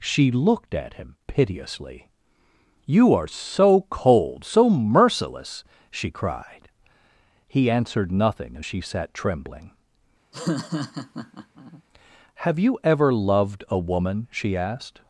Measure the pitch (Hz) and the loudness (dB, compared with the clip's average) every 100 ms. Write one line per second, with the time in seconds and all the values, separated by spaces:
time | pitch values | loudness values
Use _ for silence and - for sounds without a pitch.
0 | - - 135 123 175 233 _ 76 67 - | -2 2 2 2 0 0 _ -8 -8 -16
1 | - _ - - 117 78 65 - 65 65 | -20 _ -6 0 0 -2 -12 -14 -16 -18
2 | _ _ _ _ _ _ _ _ - 170 | _ _ _ _ _ _ _ _ 0 4
3 | 240 101 76 - - - 196 190 - - | 6 4 0 -12 -8 2 6 4 2 0
4 | 127 117 73 - - 214 240 165 107 139 | 4 6 4 -8 0 4 4 4 4 4
5 | 240 - - 64 - - _ _ _ - | 4 2 -8 -10 -16 -18 _ _ _ -8
6 | 87 - 95 62 - - - _ _ _ | -8 -6 -6 -6 -14 -20 -20 _ _ _
7 | _ _ _ _ _ 135 123 120 113 117 | _ _ _ _ _ 0 2 2 0 -2
8 | 90 92 110 - 62 65 - 95 - 92 | -2 0 0 -2 -14 -12 -10 -8 -6 -8
9 | 80 - 110 80 71 - - _ _ _ | -8 -6 -6 -4 -10 -18 -20 _ _ _
10 | _ _ _ - - 143 - 160 131 - | _ _ _ -10 -6 -6 -6 -8 -8 -12
11 | 123 - - - - - 131 165 _ _ | -14 -16 -16 -20 -20 -20 -20 -20 _ _
12 | _ _ _ - 170 160 226 254 160 151 | _ _ _ -6 -4 0 0 2 0 4
13 | 143 120 98 98 101 101 - 95 85 90 | 4 2 2 2 2 -4 -4 -4 0 -2
14 | 90 104 117 - 107 92 92 123 - _ | 0 -4 -8 -6 -4 -4 -6 -8 -14 _